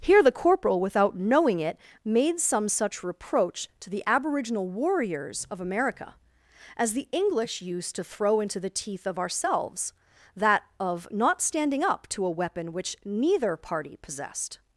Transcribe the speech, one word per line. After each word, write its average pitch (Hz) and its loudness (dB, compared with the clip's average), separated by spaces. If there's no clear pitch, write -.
Here 403 8
the 277 8
corporal, 214 2
without 196 2
knowing 220 2
it, 160 -4
made 269 2
some 214 0
such - -4
reproach 180 -2
to - -18
the 196 -6
aboriginal 240 0
warriors 202 -4
of 180 -10
America 196 -4
as 226 0
the 269 -4
English 311 0
used 180 -6
to 185 -4
throw 214 2
into 208 -4
the 190 -4
teeth - -8
of 180 -4
ourselves - -2
that 208 4
of 175 -4
not 254 2
standing 294 0
up - -2
to - -4
a 180 0
weapon 170 -4
which 180 -8
neither 226 0
party 151 -6
possessed. - -10